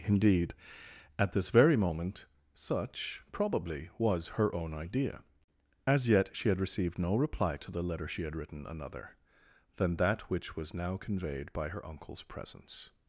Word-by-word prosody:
Indeed, 100 -4 +5 0.7
at 100 -3 +3
this 95 -2 +1
very 135 - +9
moment 90 0 -1 0.3
such, - - -4
probably, 85 - -2
was 95 -7 +2
her 105 -1 +4
own 80 -2 -4
idea. 90 - -3 0.6
As 135 -2 +5
yet 100 -4 +5
she - - -1
had 95 -2 +3
received 95 -2 -1
no 90 +3 +1
reply 150 +6 +1
to - - -11
the 85 - -3
letter 85 -3 -3
she 85 - -4
had 80 0 -6
written 75 -2 -9
another 80 -5 -10 0.6
than 85 -3 +2
that - - +1
which - - -3
was 80 0 -6
now 90 +2 -3
conveyed 90 -10 -5
by - - -3
her - - -8
uncle's 80 -2 -11
presence. - - -7
90 Hz, 160 wpm, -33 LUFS, 80-105 Hz, 0.7 s, very